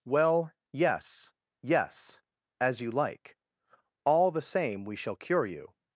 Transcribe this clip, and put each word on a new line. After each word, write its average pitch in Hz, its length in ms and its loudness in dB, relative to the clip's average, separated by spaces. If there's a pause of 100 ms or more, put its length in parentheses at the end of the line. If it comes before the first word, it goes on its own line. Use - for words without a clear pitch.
"Well, 160 480 4 (200)
yes, - 600 -2 (300)
yes, - 600 -2 (360)
as 123 220 0
you 117 80 -4
like... 123 480 -4 (680)
all 170 280 4
the 156 100 -2
same 120 420 -2
we 104 120 -8
shall 101 200 -6
cure 165 300 0
you!" 82 300 -10 (200)